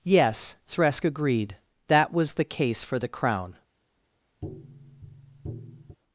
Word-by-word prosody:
"Yes," 175 - +3
Thresk 155 0 +1
agreed, 130 - -1 0.3
"that 155 +1 +5
was 165 -4 0
the 160 - -1
case 125 -8 -3
for 130 - -3
the 125 - -5
Crown." 95 -8 -3
140 Hz, 100 wpm, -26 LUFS, 115-160 Hz, 0.3 s, that